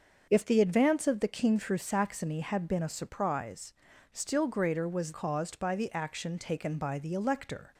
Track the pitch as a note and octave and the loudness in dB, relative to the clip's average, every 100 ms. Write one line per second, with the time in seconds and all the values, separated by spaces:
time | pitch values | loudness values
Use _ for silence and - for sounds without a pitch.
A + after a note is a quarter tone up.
0 | _ _ _ G#3 - A3 G3 A3+ C#4+ D#4 | _ _ _ 2 6 6 6 6 6 4
1 | - A3 G3+ - A#3 G#3+ - F#3 - G3 | 2 0 -2 2 4 4 2 -2 0 0
2 | G#3 - D#3+ D#3 D#3 G3+ E3+ F#3 D#3+ - | 0 -2 -4 -4 -2 -2 0 -2 -2 -6
3 | - - G3 C#3+ A#2 F#2 - _ _ - | -10 -2 -2 0 -4 -12 -16 _ _ -20
4 | _ - - C#4 D4+ G#3+ F3 D#3+ E3+ F3+ | _ -10 -2 0 0 2 0 2 -2 -2
5 | D#3+ D#3+ E3+ D3 E3+ - F#3 F#3+ A3+ E3 | -4 -4 -2 -2 -4 -4 -4 -2 -2 -4
6 | D#3 - E3+ E3+ - D#3+ D#3 D#3 C#3+ C#3+ | -6 -6 -6 -6 -4 -4 -2 -4 -4 -4
7 | D#3 F#3 A3+ C4+ - A#2+ - | -4 -2 0 -2 -6 -12 -12